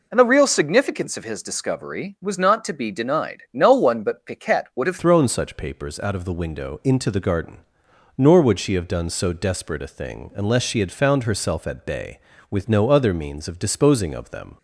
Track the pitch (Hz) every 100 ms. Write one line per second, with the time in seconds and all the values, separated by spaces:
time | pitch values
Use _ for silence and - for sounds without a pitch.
0 | _ 220 240 277 277 - 151 208 285 -
1 | - - 104 101 - - 101 78 73 82
2 | 180 196 185 180 185 220 - 156 113 98
3 | 117 151 90 - - 120 196 262 147 117
4 | 107 - - 120 - 190 - - 143 180
5 | 165 170 127 - 73 - 73 - 71 -
6 | 101 98 87 85 82 73 67 71 135 131
7 | 127 98 98 85 78 - _ _ _ _
8 | _ - 139 180 135 92 - 92 87 87
9 | 85 - 92 85 98 90 - 76 - -
10 | 65 55 65 - 101 120 - 117 92 -
11 | 139 139 117 101 - 80 - 65 - 67
12 | 50 - _ - _ 101 101 107 113 147
13 | 120 85 73 73 82 87 107 - 143 131
14 | 85 62 - - 50 -